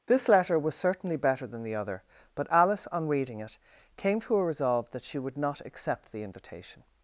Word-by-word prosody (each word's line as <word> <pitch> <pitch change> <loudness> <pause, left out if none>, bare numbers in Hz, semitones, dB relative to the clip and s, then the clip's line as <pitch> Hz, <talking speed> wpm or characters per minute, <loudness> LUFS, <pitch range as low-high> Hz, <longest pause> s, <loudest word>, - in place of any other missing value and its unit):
This 250 0 +4
letter 185 -5 +6
was 155 0 -1
certainly 185 -2 0
better 130 -2 0
than 115 -1 -11
the 110 -1 -6
other, 100 -3 -6 0.3
but 145 - -5
Alice, 180 +5 +5
on 170 -2 -3
reading 135 -6 -2
it, 110 0 -9 0.4
came 200 +3 0
to 220 -1 0
a 195 - +3
resolve 130 -7 0
that 125 - -9
she 145 - -3
would 135 +1 -7
not 145 0 -2
accept - - -4
the 110 -1 -8
invitation. 95 -3 -14
145 Hz, 205 wpm, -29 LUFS, 120-180 Hz, 0.4 s, letter